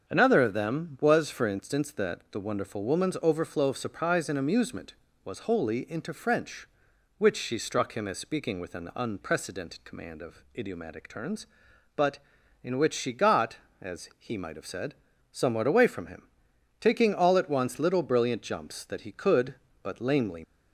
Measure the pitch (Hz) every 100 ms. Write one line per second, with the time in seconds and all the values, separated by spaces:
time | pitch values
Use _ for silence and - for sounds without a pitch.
0 | _ 143 254 196 120 98 104 139 170 135
1 | 151 160 147 - 113 95 - 143 143 -
2 | 92 - _ 110 98 101 98 104 107 165
3 | 185 - 165 156 160 151 139 123 - -
4 | 165 175 160 143 135 226 196 87 - _
5 | _ _ - 95 - 226 120 117 131 160
6 | 160 143 - 220 - - - _ _ _
7 | _ _ 208 - - 113 - 131 120 120
8 | 101 87 - 156 131 92 87 90 85 -
9 | 120 98 - 165 - 95 85 - - 92
10 | 85 80 80 - _ - 98 87 82 80
11 | - 98 131 214 - _ _ - _ -
12 | 143 - _ _ _ _ 123 127 151 -
13 | 139 117 208 175 113 - _ _ 92 85
14 | - _ - 110 82 78 - 90 131 -
15 | _ _ _ - 135 113 113 208 247 -
16 | 85 87 _ _ _ _ _ _ 220 233
17 | 226 190 180 185 175 139 123 - 160 180
18 | 131 123 120 113 - 90 78 - - 95
19 | 107 - 196 143 131 - _ _ 98 90
20 | 120 143 107 82 80 _ _